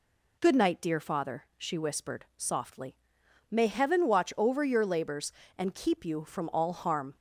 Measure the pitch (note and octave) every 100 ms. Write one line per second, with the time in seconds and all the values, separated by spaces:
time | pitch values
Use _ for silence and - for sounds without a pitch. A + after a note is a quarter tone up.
0 | _ _ _ _ E4+ C4+ F#3+ E3 E3+ D#3+
1 | - D3+ C#3 B2 _ _ - E3+ D#3 -
2 | - A#2+ - _ - D3+ B2 - C3+ -
3 | _ _ _ _ _ G#3+ A3+ G3 C#4 F4+
4 | E4 G3 F3 - G#3+ C4 C#4+ A#3 G#3+ E3
5 | D#3+ D3 - - - - F#3+ - - E4
6 | E3+ D#3 D#3 - E3 - E3 F3 F3+ D3+
7 | C3+ -